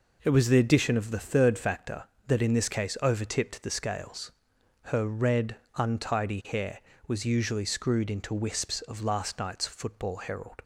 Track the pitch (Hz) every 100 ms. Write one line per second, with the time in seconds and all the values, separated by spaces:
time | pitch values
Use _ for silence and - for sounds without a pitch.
0 | _ _ 156 135 117 127 120 147 - 120
1 | 107 107 - 139 123 110 104 90 - -
2 | - _ - 120 113 117 - - 98 -
3 | 135 110 107 - 110 - 107 - 110 98
4 | - - - _ _ _ _ _ - 120
5 | 110 110 123 120 110 - _ - 117 113
6 | - 110 107 101 - 110 95 - - -
7 | - 110 117 117 110 110 101 - - 117
8 | 107 101 - 107 110 - - - - 107
9 | 107 104 98 - 95 - - - 113 -
10 | 101 90 - 98 - -